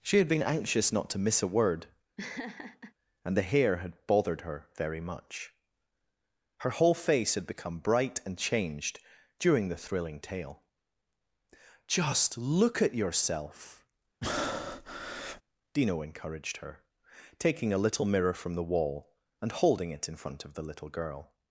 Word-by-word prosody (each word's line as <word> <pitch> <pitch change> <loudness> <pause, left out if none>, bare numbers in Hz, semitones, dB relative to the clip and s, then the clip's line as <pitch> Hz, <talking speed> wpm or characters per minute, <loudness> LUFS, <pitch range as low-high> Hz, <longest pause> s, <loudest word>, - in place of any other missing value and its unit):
She 205 - +4
had 195 -4 +7
been 160 -1 +3
anxious 115 -7 +3
not 100 -2 -1
to 100 - -1
miss 110 +3 +4
a - - +3
word, 95 -5 +2 1.4
and 95 +2 -1
the 95 -2 +2
hair 140 -10 +5
had 85 -1 -11
bothered 100 -7 +3
her 75 - -10
very 80 +1 -4
much. 90 +2 -9 1.0
Her 125 - -2
whole 170 +3 +6
face 160 - +3
had - - -5
become 85 -1 -8
bright 120 +8 +2
and 95 -2 -7
changed 85 -8 -1 0.4
during 145 - +4
the 85 - -5
thrilling 85 -6 -5
tale. - - -9 1.3
"Just - - +4
look 170 - +3
at - - +4
yourself!" 85 -7 -1 1.9
Dino 80 - +2
encouraged 80 0 -7
her, - - -14 0.5
taking 135 -10 +1
a 95 0 +2
little 110 -1 +2
mirror 90 -3 +3
from 85 +1 -7
the 85 -1 -4
wall 75 -5 -1 0.3
and - - -3
holding 90 -3 +3
it 75 -1 -5
in 80 - -10
front 70 -1 -10
of 70 - -18
the 80 - -7
little 75 -1 -11
girl. 75 -3 -8
90 Hz, 145 wpm, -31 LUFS, 80-115 Hz, 1.9 s, had